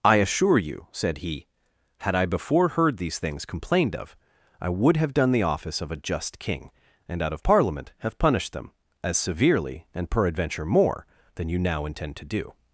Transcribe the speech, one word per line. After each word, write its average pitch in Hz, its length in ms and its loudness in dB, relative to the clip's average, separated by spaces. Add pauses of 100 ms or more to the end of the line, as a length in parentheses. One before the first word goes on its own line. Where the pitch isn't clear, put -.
"I 107 120 6
assure 139 420 4
you," 76 340 -4
said 85 280 -4
he, 80 260 -6 (540)
"had 95 160 -2
I 92 100 4
before 151 440 0
heard 156 280 2
these 87 220 -4
things 73 260 -6
complained 120 500 0
of, - 200 -10 (440)
I 87 80 -4
would 107 300 4
have 156 160 0
done 131 180 4
the 120 120 4
office 78 360 -2
of 76 120 -6
a 76 100 -8
just - 380 -6
king, - 320 -6 (360)
and 87 140 -4
out 78 120 -2
of 78 120 -10
parliament 120 540 2
have - 200 -4
punished 139 360 2
them, - 180 -10 (320)
as 85 140 -2
severely, 85 760 0
and 90 160 -4
peradventure 85 540 0
more, 117 420 2 (280)
than 82 160 -4
you 87 80 0
now 85 260 0
intend 76 320 -8
to - 100 -14
do." 101 280 -6 (200)